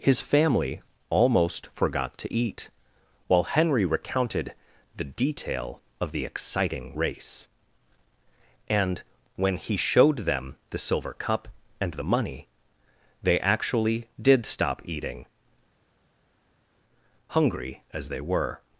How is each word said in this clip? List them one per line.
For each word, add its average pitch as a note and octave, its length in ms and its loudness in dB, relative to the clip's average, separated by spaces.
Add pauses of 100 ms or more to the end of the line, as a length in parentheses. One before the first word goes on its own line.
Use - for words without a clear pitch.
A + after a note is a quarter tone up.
His C3+ 180 4
family A2 640 2 (300)
almost F#2+ 640 4
forgot C#2 420 -2
to - 160 -8
eat - 380 -4 (560)
while F2+ 160 6
Henry C#3+ 420 2
recounted E2+ 680 -2 (420)
the E2 60 -4
detail C#2 760 -4 (200)
of D#2+ 120 -2
the D2 140 -4
exciting C#2 720 -4
race. - 540 -4 (1200)
And G2 340 0 (320)
when F#2+ 220 0
he - 180 -2
showed C3 440 4
them C2+ 360 -4 (140)
the - 80 -6
silver C#2 360 -2
cup - 360 -4 (320)
and F#2 140 -2
the C#2 100 -6
money F2+ 440 -2 (760)
they F2+ 160 4
actually A2+ 680 0 (140)
did B2+ 240 6
stop - 400 -2
eating, C#2 400 -6 (2000)
hungry E2 540 0 (120)
as D2 160 -6
they C2+ 100 -8
were. D2+ 400 -2 (200)